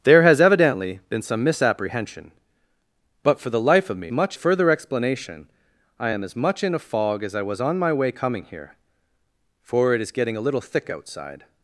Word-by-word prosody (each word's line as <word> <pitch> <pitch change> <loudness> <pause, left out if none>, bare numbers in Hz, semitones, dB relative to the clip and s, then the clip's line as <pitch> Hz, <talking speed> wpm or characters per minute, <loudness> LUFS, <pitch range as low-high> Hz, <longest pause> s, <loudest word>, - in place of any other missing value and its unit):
There 165 - +9
has 165 -2 +7
evidently 145 - +4
been 110 - -4
some 115 +1 -4
misapprehension, 160 +1 -2 0.9
but 145 -1 +2
for 125 - -8
the 115 -1 0
life 190 +10 +4
of 90 - -7
me, 85 - -12
much 190 +8 -1
further 180 -1 +2
explanation, 130 - -3 0.5
I 115 -1 -2
am 105 -3 -3
as 95 +2 -11
much 190 +10 -1
in 185 -4 0
a - - -3
fog 105 -5 -3
as 105 -1 -8
I 105 - -3
was 100 +3 -7
on 155 +8 -1
my 170 -2 +1
way 135 -4 0
coming 120 -8 -5
here, - - -17 0.8
for 125 +1 +1
it 120 - +1
is 110 - -7
getting 115 -3 -3
a 105 - -6
little 130 0 -2
thick - - -5
outside.' 70 -1 -12
125 Hz, 195 wpm, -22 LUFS, 105-160 Hz, 0.9 s, There